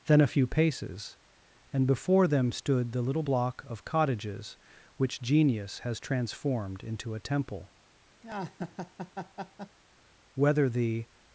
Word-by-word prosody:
Then 150 -1 +8
a 145 - +7
few 135 -2 +2
paces, 130 - -1 0.5
and 135 -1 +2
before 185 +8 +4
them 130 -5 +2
stood 125 -3 -1
the 125 - -1
little 135 +6 -1
block 130 -3 -1
of 115 -5 -10
cottages 125 -11 -2 0.4
which 130 -1 -1
genius 125 -7 +2
has 120 -2 -5
transformed 120 -5 -3
into 110 0 -7
a - - -6
temple. 140 +6 -4 2.6
Whether 145 +1 +4
the 115 -2 -1
125 Hz, 115 wpm, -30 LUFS, 115-145 Hz, 2.6 s, Then